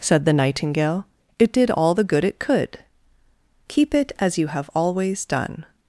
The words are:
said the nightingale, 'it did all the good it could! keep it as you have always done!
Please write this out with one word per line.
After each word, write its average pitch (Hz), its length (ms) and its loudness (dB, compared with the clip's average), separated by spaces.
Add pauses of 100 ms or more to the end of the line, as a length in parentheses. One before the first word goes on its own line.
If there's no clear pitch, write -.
said 151 240 2
the 156 80 4
nightingale, 151 720 0 (320)
'it 226 160 4
did 247 180 2
all 165 220 2
the 208 100 0
good 156 200 2
it - 160 -4
could! - 400 -2 (880)
keep 294 280 0
it 285 240 0
as 185 180 0
you 160 100 0
have 143 260 -8
always 185 520 -2
done! 139 380 -6 (240)